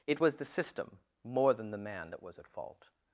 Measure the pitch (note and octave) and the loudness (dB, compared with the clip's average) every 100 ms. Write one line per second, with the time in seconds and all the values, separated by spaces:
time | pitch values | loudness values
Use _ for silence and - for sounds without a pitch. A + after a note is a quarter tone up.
0 | - D3 D#3+ C#3+ C#3 - - - - G2 | 0 4 4 4 -4 -2 -2 -4 -8 -10
1 | _ _ A#2 B2+ C3+ A#2 A2 G#2 G#2 G2 | _ _ -4 4 6 4 -2 -6 -6 -8
2 | E2 E2+ F2+ D#2 - - C2 - - _ | -8 -10 -12 -16 -14 -12 -12 -14 -20 _
3 | _ | _